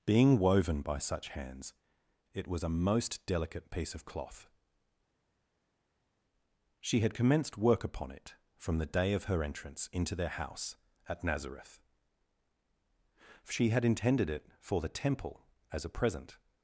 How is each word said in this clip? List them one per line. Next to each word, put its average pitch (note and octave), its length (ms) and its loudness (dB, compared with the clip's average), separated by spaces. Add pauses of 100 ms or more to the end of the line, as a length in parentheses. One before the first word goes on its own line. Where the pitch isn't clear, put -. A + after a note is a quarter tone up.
Being B2 340 8
woven F#2 420 4
by D2 160 -2
such - 320 -6
hands, C2 440 -10 (600)
it F#2+ 140 -6
was E2+ 160 -2
a E2+ 60 0
most F#2 560 0
delicate E2 440 -2
piece - 240 -6
of - 120 -14
cloth. - 440 -10 (2250)
She - 200 2
had G#2+ 140 2
commenced C#3 420 2
work G#2+ 260 4
upon C#2 280 -8
it - 240 -18 (220)
from E2 220 -2
the D#2 80 0
day F#2 280 0
of F#2+ 100 -4
her F2 180 0
entrance D2 500 -8
into F2 220 -2
their E2+ 140 -2
house - 480 -10 (320)
at - 160 -6
Nazareth; C#2+ 560 -6 (1700)
She - 220 2
had A#2+ 140 2
intended A#2 440 2
it D2+ 180 -6 (140)
for F#2+ 200 -2
the D#2 80 -4
temple - 580 -4 (260)
as D#2 120 -6
a - 60 -8
present. D#2+ 480 -4 (240)